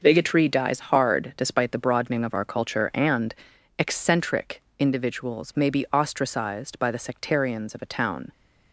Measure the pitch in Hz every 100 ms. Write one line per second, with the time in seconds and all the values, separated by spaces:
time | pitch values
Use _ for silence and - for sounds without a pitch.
0 | 160 165 165 165 151 135 127 127 - 139
1 | 123 78 - - 131 - 123 135 127 120
2 | 120 117 117 98 104 120 117 110 110 -
3 | 151 127 113 - - _ _ - 160 -
4 | - 170 - - - - _ - 139 131
5 | 120 - 127 113 - - 143 139 - 143
6 | 147 - 135 127 107 104 135 - 123 117
7 | - - - 147 135 113 110 - - -
8 | 117 73 - _ _ _ _